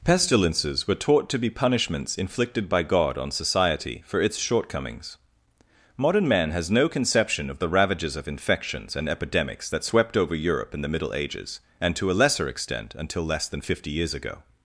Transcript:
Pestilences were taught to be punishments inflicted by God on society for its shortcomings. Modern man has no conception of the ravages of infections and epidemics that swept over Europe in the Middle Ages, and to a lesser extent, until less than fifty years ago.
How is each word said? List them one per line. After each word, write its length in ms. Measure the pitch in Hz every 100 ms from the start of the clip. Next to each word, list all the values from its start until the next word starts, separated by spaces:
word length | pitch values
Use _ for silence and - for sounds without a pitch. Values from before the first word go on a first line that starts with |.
Pestilences 840 | - 180 - 120 87 80 73 69 -
were 100 | 95
taught 320 | - 147 -
to 80 | 131
be 140 | 117
punishments 640 | - 127 120 - 78 65 -
inflicted 500 | 92 - 120 - 92
by 140 | 90
God 380 | 80 92 73 65
on 100 | 69
society 720 | - 76 92 90 76 - 58
for 160 | - 95
its 160 | 104
shortcomings. 840 | - - 117 - 76 64 57 - - _ _ _ _ _ _ _
Modern 320 | - 143 202 165
man 220 | 98 78
has 220 | 85 85
no 180 | 113 160
conception 640 | 151 120 113 107 - 69
of 80 | 69
the 100 | 85
ravages 460 | 95 98 87 82
of 120 | 76 73
infections 680 | 73 - 90 - 71 50
and 120 | - 76
epidemics 600 | 80 - 90 69 - -
that 160 | 80
swept 320 | - 113 110 110
over 180 | 85
Europe 380 | 82 82 69 53
in 80 | 71
the 80 | 71
Middle 240 | 78 73
Ages, 480 | 58 73 - 50 - _ _
and 120 | 90 85
to 140 | 95
a 60 | 92
lesser 320 | 139 - 71
extent, 460 | - - 60 55 -
until 260 | 78 92
less 240 | 80 78 -
than 140 | 76
fifty 300 | - 87 76
years 240 | 76 82
ago. 240 | 71 57 - _ _